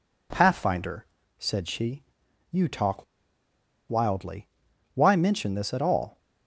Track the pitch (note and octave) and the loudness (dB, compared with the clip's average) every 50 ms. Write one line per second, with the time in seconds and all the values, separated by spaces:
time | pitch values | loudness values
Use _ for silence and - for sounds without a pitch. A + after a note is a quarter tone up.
0 | _ _ _ _ _ _ - - E3+ F#3+ F3+ - - G2 F2+ F2 E2+ E2+ F2 A2+ | _ _ _ _ _ _ 2 4 4 4 4 2 -2 0 0 0 -4 -6 -8 -10
1 | - _ _ _ _ _ _ _ - - - G2+ E2+ - - - A#2 A#2 C3 C#3+ | -14 _ _ _ _ _ _ _ -6 -4 -4 -4 -4 -6 -6 -4 -4 -6 -6 -8
2 | _ _ _ _ _ _ _ _ _ _ - F#3 F#3 D3 - - G#2+ G2 F#2+ - | _ _ _ _ _ _ _ _ _ _ -2 0 0 0 0 0 0 0 0 -2
3 | - _ _ _ _ _ _ _ _ _ _ _ _ _ _ _ _ - A#2 A2+ | -10 _ _ _ _ _ _ _ _ _ _ _ _ _ _ _ _ -2 0 0
4 | A#2 G#2+ G2 F#2 - F2 E2+ G2+ - _ _ _ _ _ _ _ _ _ _ C3 | 2 2 0 -2 -4 -10 -12 -12 -14 _ _ _ _ _ _ _ _ _ _ 4
5 | C#3+ F#3 G3+ F3 E3 G3 G#3 - - G#2 F#2+ G2+ G2+ - - B2+ C#3+ F3+ D#3 C2 | 4 4 6 4 2 0 0 -2 -2 -2 -2 -2 -4 -4 -4 -2 0 0 0 -2
6 | - - - _ _ _ _ _ _ | -4 -8 -14 _ _ _ _ _ _